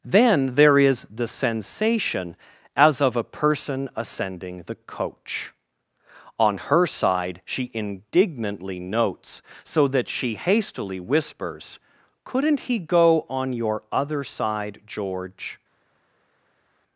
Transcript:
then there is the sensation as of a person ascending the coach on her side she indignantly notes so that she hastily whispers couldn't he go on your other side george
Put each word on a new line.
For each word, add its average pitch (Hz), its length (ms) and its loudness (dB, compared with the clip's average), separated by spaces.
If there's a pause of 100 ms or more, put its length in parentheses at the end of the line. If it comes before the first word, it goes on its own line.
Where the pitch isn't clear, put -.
then 143 520 4
there 143 240 8
is 135 320 4
the 113 160 -4
sensation 113 1080 -2 (400)
as 147 260 4
of 127 140 2
a 117 80 0
person 143 720 -2
ascending 92 720 -8
the 117 100 -8
coach - 760 -10 (880)
on 104 180 4
her 165 300 2
side 92 580 -2
she 127 280 -6
indignantly 104 1040 -2
notes 98 640 -4 (220)
so 143 240 2
that 127 180 0
she 113 300 -6
hastily 107 640 -2
whispers 92 800 -4 (440)
couldn't 285 460 0
he 233 80 0
go 170 500 4
on 131 240 -2
your 110 380 -2
other 143 320 -2
side 107 640 -4
george 92 720 -6 (1400)